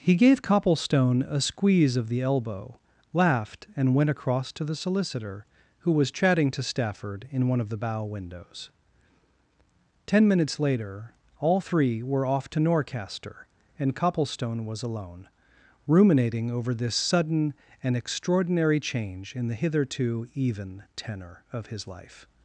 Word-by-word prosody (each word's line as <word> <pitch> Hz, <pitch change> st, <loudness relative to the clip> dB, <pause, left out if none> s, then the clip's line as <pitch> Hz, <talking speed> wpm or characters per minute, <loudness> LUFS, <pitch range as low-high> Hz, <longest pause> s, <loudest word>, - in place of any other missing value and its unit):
He 180 Hz, 0 st, +5 dB
gave 255 Hz, +7 st, +7 dB
Copplestone 155 Hz, -10 st, +3 dB
a 145 Hz, -, -1 dB
squeeze 165 Hz, -2 st, +3 dB
of 120 Hz, -3 st, -2 dB
the 120 Hz, +1 st, -2 dB
elbow, 125 Hz, -3 st, -3 dB, 0.3 s
laughed, 160 Hz, -, +1 dB
and 130 Hz, -2 st, +3 dB
went 150 Hz, +3 st, +4 dB
across 130 Hz, -2 st, -2 dB
to -, -, -6 dB
the 155 Hz, +1 st, -4 dB
solicitor, 140 Hz, -, -4 dB, 0.4 s
who 175 Hz, -, +1 dB
was 145 Hz, -5 st, +3 dB
chatting 165 Hz, -1 st, +3 dB
to 135 Hz, 0 st, -5 dB
Stafford 105 Hz, -3 st, -5 dB
in 130 Hz, -2 st, 0 dB
one 125 Hz, -1 st, +1 dB
of 110 Hz, -, -6 dB
the 115 Hz, -, -6 dB
bow 110 Hz, -1 st, -5 dB
windows. 90 Hz, -4 st, -12 dB, 1.4 s
Ten 210 Hz, +2 st, +6 dB
minutes 170 Hz, -9 st, +2 dB
later 115 Hz, -6 st, -3 dB, 0.3 s
all 175 Hz, +6 st, +2 dB
three 140 Hz, -11 st, 0 dB
were 135 Hz, +2 st, -1 dB
off 135 Hz, +1 st, -2 dB
to 155 Hz, -, -1 dB
Norcaster, 145 Hz, -, -3 dB, 0.3 s
and 135 Hz, -2 st, -1 dB
Copplestone 130 Hz, -9 st, -2 dB
was 110 Hz, +1 st, -8 dB
alone, 95 Hz, -6 st, -9 dB, 0.6 s
ruminating 130 Hz, -, +5 dB
over 120 Hz, +1 st, -3 dB
this 120 Hz, -2 st, -3 dB
sudden 160 Hz, -4 st, +1 dB, 0.3 s
and 125 Hz, -2 st, 0 dB
extraordinary 170 Hz, +3 st, +1 dB
change 100 Hz, -6 st, -6 dB
in 120 Hz, -2 st, -4 dB
the 115 Hz, -, -4 dB
hitherto 125 Hz, -4 st, -2 dB
even 105 Hz, -8 st, -5 dB
tenor 95 Hz, -5 st, -11 dB
of 115 Hz, -3 st, -8 dB
his 105 Hz, -5 st, -10 dB
life. 90 Hz, -2 st, -18 dB
130 Hz, 145 wpm, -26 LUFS, 115-155 Hz, 1.4 s, gave